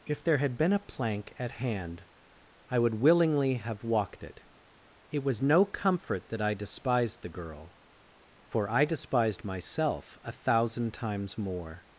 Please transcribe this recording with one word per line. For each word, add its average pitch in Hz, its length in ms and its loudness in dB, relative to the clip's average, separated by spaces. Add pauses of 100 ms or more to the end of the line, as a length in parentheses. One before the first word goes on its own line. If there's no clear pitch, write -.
If - 180 -6
there 156 140 4
had 127 200 0
been 180 160 4
a 202 60 2
plank 107 580 -4
at 123 160 -6
hand 92 500 -4 (680)
I 127 100 2
would 117 160 4
willingly 147 600 4
have 117 280 -6
walked 113 400 0
it. - 200 -14 (680)
It 143 140 -2
was 123 180 0
no 156 240 6
comfort 180 640 -2
that 110 100 -4
I 104 140 2
despised 120 720 -2
the 92 40 -8
girl, 82 480 -10 (680)
for 104 240 0
I 123 140 2
despised 127 600 0
myself 95 800 -4
a 120 80 -8
thousand 117 600 0
times 101 420 -4
more. 90 480 -6 (140)